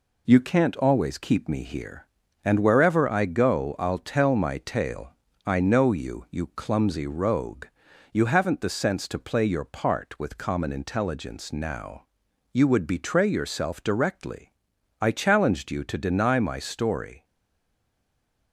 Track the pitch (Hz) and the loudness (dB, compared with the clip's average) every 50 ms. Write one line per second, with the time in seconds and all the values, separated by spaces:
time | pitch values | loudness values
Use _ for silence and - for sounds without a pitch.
0 | _ _ _ _ _ - 123 127 127 - - 175 165 156 - - 135 135 139 117 | _ _ _ _ _ 6 6 6 6 4 2 4 4 2 0 2 2 2 4 2
1 | 82 69 69 - - - 110 92 - - 76 65 60 - - 67 55 50 - - | 0 -2 -4 -8 0 0 0 0 0 -4 -6 -6 -6 -8 -8 -8 -8 -10 -14 -18
2 | - _ _ _ _ _ _ _ _ 98 107 104 104 107 110 131 156 180 160 170 | -20 _ _ _ _ _ _ _ _ 0 2 4 4 6 6 6 6 6 4 2
3 | 147 - - 104 104 90 82 113 120 131 101 73 67 71 71 - 90 90 92 87 | 2 2 2 0 -2 0 2 2 4 4 4 2 -2 -4 -4 -2 -2 -2 -2 -4
4 | _ - - 147 143 139 131 110 87 73 67 69 _ - - 120 85 65 58 50 | _ -4 0 2 2 2 2 2 0 -2 -2 -6 _ -6 -4 -2 -2 -2 -4 -8
5 | 52 - _ _ _ _ _ _ _ 104 95 90 90 98 110 127 135 127 104 78 | -12 -16 _ _ _ _ _ _ _ -2 0 2 4 4 4 4 4 4 2 0
6 | 64 64 58 58 - _ - 85 87 - _ - - - 107 107 107 101 80 82 | -4 -8 -8 -10 -12 _ -6 -6 -6 -6 _ -12 -4 -2 0 2 2 0 0 -2
7 | 73 71 73 82 92 110 110 78 62 57 53 - - - _ _ _ _ - - | -6 -6 -4 -2 0 0 0 0 -2 -6 -10 -14 -18 -20 _ _ _ _ -20 -20
8 | - _ - 104 113 117 147 185 185 190 - - - 92 - - - 110 98 90 | -20 _ 0 2 2 4 4 2 2 2 -2 -2 -2 -6 -4 0 0 0 0 0
9 | - - - 80 _ - - 117 110 107 87 76 71 _ - - - 131 87 - | -4 -6 -8 -8 _ -2 0 0 2 2 0 -2 -4 _ -10 -4 -2 0 0 -2
10 | - _ - _ 76 73 - - - - 92 87 82 73 69 69 71 - - 117 | -4 _ -10 _ -10 -10 -8 -8 -4 -2 -2 -2 -2 -2 -4 -6 -8 -6 -4 -4
11 | 104 90 76 67 - 64 55 - - - - 76 78 80 71 58 50 50 - - | -2 -2 -4 -6 -10 -12 -12 -12 -12 -8 -6 -6 -4 -6 -6 -8 -10 -14 -16 -18
12 | _ _ _ _ _ _ _ _ _ _ _ 123 143 139 123 110 82 76 90 82 | _ _ _ _ _ _ _ _ _ _ _ 2 4 4 4 2 2 -2 -6 -6
13 | - - - 170 202 214 156 90 73 - - - 87 76 85 - _ 113 101 110 | -4 0 0 0 2 2 0 -2 -4 -4 -4 -4 -4 -4 -6 -4 _ -2 0 0
14 | 139 185 - _ - 62 55 - - _ _ _ _ _ _ _ _ _ _ _ | 0 -2 -4 _ -12 -12 -12 -12 -16 _ _ _ _ _ _ _ _ _ _ _
15 | 107 113 113 - - 196 202 214 196 131 90 71 - - 71 71 71 - - 82 | -2 0 0 0 2 4 4 4 4 2 2 0 -4 -8 -6 -6 -6 -6 -6 -4
16 | - 92 87 98 107 123 131 127 110 78 65 69 - - - - 117 113 92 65 | -2 0 2 2 2 2 2 2 0 -2 -4 -6 -10 -10 -6 -4 -2 -2 -2 -2
17 | 52 52 62 - _ _ _ _ _ _ _ _ _ _ _ _ _ _ _ _ | -6 -10 -16 -20 _ _ _ _ _ _ _ _ _ _ _ _ _ _ _ _
18 | _ _ _ _ _ _ _ _ _ _ | _ _ _ _ _ _ _ _ _ _